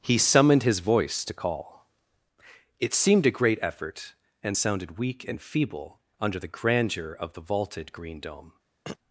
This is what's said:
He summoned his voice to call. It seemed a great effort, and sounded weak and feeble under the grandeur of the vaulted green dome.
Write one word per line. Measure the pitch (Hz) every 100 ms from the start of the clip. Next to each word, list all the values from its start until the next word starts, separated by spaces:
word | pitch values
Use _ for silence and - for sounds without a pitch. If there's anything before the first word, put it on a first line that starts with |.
He | - 117
summoned | - 139 147 143
his | 120 95
voice | 92 113 73 -
to | -
call. | - 90 76 - - _ _ _ _ _ _ - - _ _
It | -
seemed | - 196 202 139
a |
great | - 120 110
effort, | 87 - 80 - - _ _ _
and | 107
sounded | 101 110 98 87 82
weak | 127 123 -
and | 104
feeble | - 156 127 73 71 - _ _
under | 107 92
the | 87
grandeur | - 117 120 113 92 80
of | 82 85
the | -
vaulted | 80 101 101 - -
green | - 85 78
dome. | 80 73 82 _ _ _ - - _